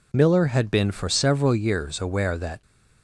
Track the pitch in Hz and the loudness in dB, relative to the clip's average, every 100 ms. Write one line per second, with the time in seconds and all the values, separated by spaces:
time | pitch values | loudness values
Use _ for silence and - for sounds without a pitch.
0 | _ 127 160 180 156 123 113 104 101 - | _ 2 4 4 2 0 0 0 0 -2
1 | 95 - 135 143 139 117 110 92 73 78 | -4 0 0 2 2 2 0 -2 -4 -8
2 | 92 98 95 85 85 82 _ _ _ _ | -4 -2 -2 -2 -6 -10 _ _ _ _